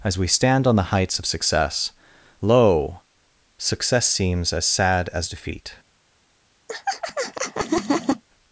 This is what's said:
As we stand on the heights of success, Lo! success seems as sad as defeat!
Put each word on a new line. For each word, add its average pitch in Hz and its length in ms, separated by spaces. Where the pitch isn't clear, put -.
As 95 140
we 92 100
stand 131 380
on 123 100
the 98 160
heights 95 280
of - 80
success, - 640
Lo! 98 600
success - 500
seems 87 460
as 82 120
sad 92 480
as 82 160
defeat! - 460